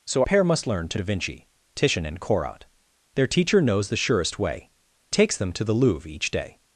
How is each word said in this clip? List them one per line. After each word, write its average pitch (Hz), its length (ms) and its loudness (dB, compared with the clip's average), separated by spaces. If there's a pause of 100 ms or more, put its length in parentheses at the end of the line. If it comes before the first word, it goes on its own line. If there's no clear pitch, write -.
So 131 180 2
pair 185 240 4
must 170 220 0
learn 85 220 -2
to - 100 -4
Da 98 100 -4
Vinci, 87 440 -6 (280)
Titian 104 300 0
and 78 140 -8
Corot. 73 460 -2 (500)
Their 135 120 2
teacher 180 340 4
knows 104 280 2
the 113 60 -2
surest 107 420 0
way: 85 320 -4 (400)
Takes - 280 0
them 90 160 -2
to - 100 -6
the 107 100 0
Louvre 107 340 2
each 78 220 -8
day. - 300 -8 (160)